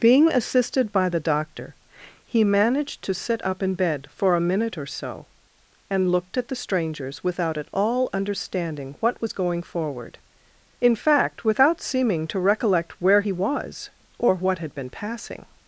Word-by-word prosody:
Being 265 +8 +7
assisted 250 -2 +1
by 190 -3 +2
the 170 -1 0
doctor, 155 0 -3 0.5
he 225 -3 +2
managed 230 +9 +2
to 190 - -1
sit 230 +5 -3
up 190 0 -2
in 190 -1 0
bed 155 -7 -1
for 185 -3 +3
a - - +1
minute 190 +2 0
or 140 - -6
so; - - -8 0.6
and 190 -1 +2
looked 180 +4 -1
at 245 -1 0
the 265 - -4
strangers 160 - -4
without 175 -3 -1
at 150 - -5
all 235 +6 +1
understanding 180 -8 -3
what 235 +2 +1
was 225 - -2
going 175 -2 -1
forward, 150 -9 -6 0.6
in 240 -1 +6
fact, 290 0 +2
without 265 +10 +4
seeming 220 - 0
to 190 - -3
recollect 190 -3 +1
where 200 +3 +5
he 205 0 -2
was, 195 +9 -3 0.3
or 240 - +4
what 185 0 0
had 160 -4 -8
been 135 -2 -7
passing. 230 - -8
190 Hz, 170 wpm, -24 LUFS, 170-230 Hz, 0.6 s, Being